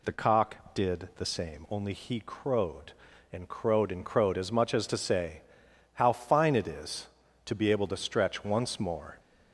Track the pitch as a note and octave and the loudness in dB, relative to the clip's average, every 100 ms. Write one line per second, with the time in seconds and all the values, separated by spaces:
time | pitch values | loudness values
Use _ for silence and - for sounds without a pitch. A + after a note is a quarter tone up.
0 | - - A#2 A2 G#2+ - - - F#2+ F2 | -6 0 4 4 4 -4 -6 0 0 0
1 | F#2 - F2+ - E2+ D2+ D#2+ G#2 G2+ F2+ | -6 -8 -6 -4 -6 -10 -6 -6 -4 -8
2 | - A#2+ - - C#3+ A#2+ F2+ C#2+ - - | -6 -8 -8 -8 0 2 0 -4 -18 -20
3 | - - _ F2+ F2+ - A#2 A2 G2+ F2+ | -20 -20 _ -12 -10 -2 2 4 2 -2
4 | - B2+ G2+ F2+ F#2 A#2 A#2 B2+ G2+ A2 | 0 4 4 2 0 0 2 0 -2 -4
5 | - G2 E2+ D#2 - - - _ _ - | 0 0 0 -10 -20 -20 -20 _ _ 2
6 | B2 A2+ - D3+ D#3+ B2+ E2+ D2 D2+ - | 2 2 2 4 4 2 0 -8 -10 -12
7 | - _ _ _ - G#2 G#2+ G#2 G2 F#2+ | -14 _ _ _ -10 0 2 4 0 -4
8 | - A#2 F#2+ - G#2 G#2+ B2 - F#2+ D#2+ | -2 0 0 -2 -2 0 0 -4 -4 -4
9 | D2+ - _ _ _ | -10 -18 _ _ _